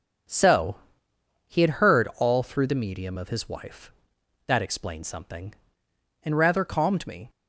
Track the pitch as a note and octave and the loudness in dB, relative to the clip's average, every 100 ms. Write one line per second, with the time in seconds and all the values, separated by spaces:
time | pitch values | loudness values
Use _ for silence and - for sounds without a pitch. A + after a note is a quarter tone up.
0 | _ _ _ - F#3+ A2+ E2 - _ _ | _ _ _ 4 6 6 2 -8 _ _
1 | _ _ _ _ _ E3+ E3+ - G#3 C#3 | _ _ _ _ _ 2 2 4 4 4
2 | G#2+ - A#2+ B2+ B2 - C3+ C#3 G#2 F#2+ | 2 0 2 2 0 -2 0 0 -4 -6
3 | F#2 F#2 F2+ A2+ - D#2+ - - - _ | -8 -8 -6 -8 -8 -12 -12 -18 -20 _
4 | _ _ _ _ - B2 G2 - F2+ D#2+ | _ _ _ _ -2 -2 -2 -6 -8 -10
5 | E2 E2+ E2 E2+ G2 - _ _ _ _ | -10 -12 -12 -12 -12 -16 _ _ _ _
6 | _ _ D#3+ D3+ E3 F3+ F#3 - D#3+ F#3+ | _ _ -4 2 2 2 -2 0 0 -2
7 | - F2 A#2+ _ | -6 -14 -16 _